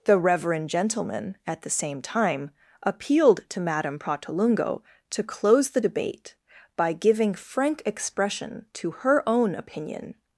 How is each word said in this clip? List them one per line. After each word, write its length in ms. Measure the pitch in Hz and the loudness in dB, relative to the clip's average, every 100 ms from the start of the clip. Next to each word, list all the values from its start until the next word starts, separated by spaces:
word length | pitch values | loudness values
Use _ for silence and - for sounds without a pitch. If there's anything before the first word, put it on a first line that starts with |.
The 120 | - 196 | 6 4
reverend 540 | 175 175 170 160 156 | 4 2 0 -2 -2
gentleman, 680 | 170 214 220 196 202 202 190 | -2 0 -2 -4 -6 -8 -8
at 160 | - 160 | -8 -8
the 80 | 220 | -4
same 320 | - 151 139 | -4 -4 -8
time, 480 | - 226 202 139 143 _ _ _ | -6 -2 0 -2 -8 _ _ _
appealed 600 | 190 - - 294 294 185 - | -4 -4 0 6 6 4 0
to 100 | - | -4
Madame 400 | 175 156 151 147 | -2 -2 -4 -6
Pratolungo 800 | - 147 - 160 226 226 - - _ _ _ | -4 -6 -4 0 2 2 0 -4 _ _ _
to 120 | - | -6
close 480 | 220 - 208 254 269 | -6 -2 4 4 4
the 100 | 254 | 0
debate 560 | 214 - - - - _ _ - _ - | 0 -2 -4 -6 -18 _ _ -20 _ -2
by 160 | 165 | -2
giving 420 | 165 214 220 214 | 2 4 4 2
frank 480 | 175 - - 285 302 | -2 -6 -2 0 0
expression 800 | 220 214 - - 202 - - - - | -6 -6 -8 -2 -2 -2 -10 -12 -16
to 160 | - 170 | -8 -8
her 360 | - 262 294 - | -2 2 2 4
own 280 | 233 220 | 2 2
opinion. 600 | 190 - 156 151 - - - _ | -2 -8 -10 -10 -10 -12 -18 _